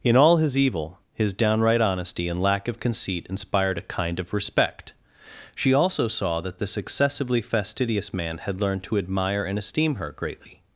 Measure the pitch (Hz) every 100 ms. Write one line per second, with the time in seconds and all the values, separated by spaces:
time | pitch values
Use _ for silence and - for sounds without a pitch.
0 | 123 120 151 170 156 131 135 92 78 -
1 | _ - 107 95 107 110 113 117 107 92
2 | 87 - 87 87 95 98 - - 123 113
3 | - 90 - 95 - 98 95 92 - -
4 | 85 85 87 104 - - 90 - - _
5 | _ _ - - - - 135 135 180 180
6 | 117 - 92 82 92 - 101 110 - -
7 | 139 - 127 120 - 113 98 - 120 107
8 | - 92 82 82 - 95 98 98 - 104
9 | 92 98 95 101 90 101 - - 160 117
10 | 76 - 80 - - - _